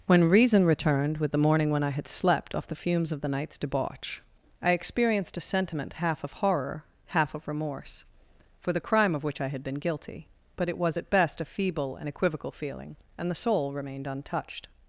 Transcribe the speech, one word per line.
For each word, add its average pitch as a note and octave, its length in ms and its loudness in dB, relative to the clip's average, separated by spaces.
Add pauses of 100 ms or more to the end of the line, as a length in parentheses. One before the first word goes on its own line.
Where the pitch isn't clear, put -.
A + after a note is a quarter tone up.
When F3 200 8
reason G#3 380 8
returned D3+ 540 2
with D3+ 120 0
the D3 60 0
morning D3+ 320 4
when D3 140 2
I C#3+ 80 -2
had C3+ 160 -6
slept - 480 0
off D#3 120 -4
the D#3+ 80 -6
fumes E3+ 360 -2
of C#3+ 100 -4
the C#3+ 80 -4
night's C#3 280 -4
debauch - 640 -4 (400)
I F3+ 100 2
experienced G#3 680 0
a E3+ 40 -6
sentiment F3+ 520 -4
half E3 300 -2
of D3 100 -10
horror, D3+ 500 -2 (240)
half D#3 260 0
of D3+ 140 -10
remorse, D3+ 560 -6 (560)
for F3+ 140 -2
the - 80 0
crime G#3 340 4
of C#3 80 -4
which D3 160 -4
I C#3 80 -2
had C3+ 160 -6
been C#3 160 -6
guilty, - 480 -6 (300)
but F3 100 0
it F3 100 -4
was E3+ 200 0
at - 160 -4
best F3+ 280 2
a D#3+ 60 -2
feeble D#3 500 -2
and D3 120 -8
equivocal D3+ 440 -2
feeling, C#3 440 -10 (220)
and E3+ 120 -4
the E3+ 60 -2
soul D#3 360 0
remained C#3 360 -8
untouched. - 640 -8 (180)